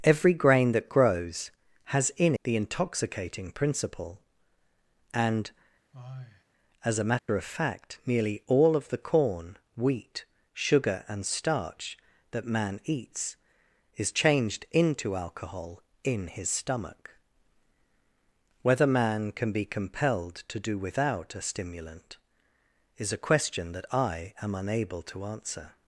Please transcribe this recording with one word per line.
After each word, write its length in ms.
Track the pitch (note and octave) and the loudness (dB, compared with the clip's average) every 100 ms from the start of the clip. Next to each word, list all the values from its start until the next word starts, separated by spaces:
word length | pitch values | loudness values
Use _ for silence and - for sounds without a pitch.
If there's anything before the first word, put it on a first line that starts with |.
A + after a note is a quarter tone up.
Every 300 | D#3 D3+ F3+ | 6 8 6
grain 380 | E3+ C#3 C3 B2 | 6 6 8 6
that 180 | A2+ - | 2 2
grows 600 | C3+ B2 F2+ E2+ E2 - _ _ _ | 4 6 4 -4 -8 -12 _ _ _
has 260 | - - E3 - | -2 0 0 2
in 160 | E3+ C3+ | 2 2
the 120 | - A2+ | 0 -2
intoxicating 920 | G#2 - F3+ - - - F2 - F#2 | -2 -4 -4 -2 -6 -6 -8 -8 -12
principle, 720 | - D3 C#3 - - E2+ F#2 _ _ _ _ _ _ _ _ _ | -2 -2 -2 -6 -6 -12 -12 _ _ _ _ _ _ _ _ _
and, 380 | A#2+ A#2 A2 G#2 _ _ _ _ C3 B2+ C3 B2 - _ _ _ _ | 0 2 0 -2 _ _ _ _ -18 -14 -14 -14 -20 _ _ _ _
as 140 | A#2 A2 | -2 0
a 80 | |
matter 320 | G#2+ B2 - G2+ | 2 0 0 -2
of 80 | |
fact, 540 | - - D3+ F#2 _ - - | -2 -4 -2 -4 _ -10 -2
nearly 340 | A#2+ G#2+ G#2 - | 0 0 -4 2
all 280 | C3 D#3+ | 6 6
of 140 | D#3 - | 4 -2
the 80 | A#2+ | -8
corn, 600 | - D#3+ C3 F2 E2+ G2 _ - | 2 2 2 -2 -10 -18 _ -2
wheat, 480 | B2+ B2 - - - _ _ | 0 0 -6 -16 -16 _ _
sugar 540 | - - D3 A2+ F#2+ - | -8 2 4 4 -4 -6
and 200 | G#2 F#2+ | -6 -6
starch 680 | - D#3+ C#3+ E2+ - - - _ _ _ | -4 -2 -2 -4 -10 -14 -14 _ _ _
that 140 | A#2 A#2 | -6 -2
man 340 | A2+ G#2 G2 - | 0 0 -4 -4
eats 500 | D3 - - - - _ _ _ _ _ - | -4 -6 -8 -8 -10 _ _ _ _ _ -6
is 140 | G#2 | -4
changed 520 | - D#3+ C#3+ A2 - - | 2 4 4 2 -4 0
into 420 | E3 E3+ C#3+ G#2 | 2 4 2 -2
alcohol 680 | F#2+ E2+ - - F#2 E2+ F2+ _ _ | -4 -6 -8 -10 -8 -10 -14 _ _
in 240 | C#3 A2+ F2 | -4 -2 -4
his 220 | - F2 | -6 -6
stomach. 600 | - - B2 E2 - - _ _ _ _ _ _ _ _ _ _ _ _ _ _ _ | -4 -4 -4 -6 -12 -20 _ _ _ _ _ _ _ _ _ _ _ _ _ _ _
Whether 240 | B2 B2+ C#3+ | 4 6 6
man 440 | C3 A2+ G#2+ G#2+ | 6 4 2 -2
can 200 | - A2+ | -2 -2
be 140 | G#2 G2 | 0 -2
compelled 720 | - F#2+ - C#3+ G#2 F2 F2 - | -4 -6 0 0 0 -4 -12 -10
to 100 | A2 | -8
do 200 | A2 G#2 | -4 -4
without 580 | F#2+ C3+ C#3+ G2+ D#2+ F#2+ | -4 -2 -2 -2 -8 -10
a 60 | |
stimulant 720 | - - F2 E2+ D#2+ E2 _ - _ _ _ _ _ _ _ - | -8 -6 -8 -10 -12 -16 _ -20 _ _ _ _ _ _ _ -8
is 160 | G#2 | -6
a 60 | G#2 | -6
question 560 | - D3+ - - E2+ | 2 2 2 -6 -8
that 120 | F2 - | -10 -4
I 400 | B2+ A#2+ E2 E2 - | 0 0 -4 -10 -8
am 140 | G#2 | -6
unable 480 | F#2+ G2 A2+ G2+ F2 | -4 -2 -2 -2 -6
to 240 | - F#2 G2+ | -10 -10 -10
answer. 480 | A2 - - D#2+ _ | -10 -10 -12 -14 _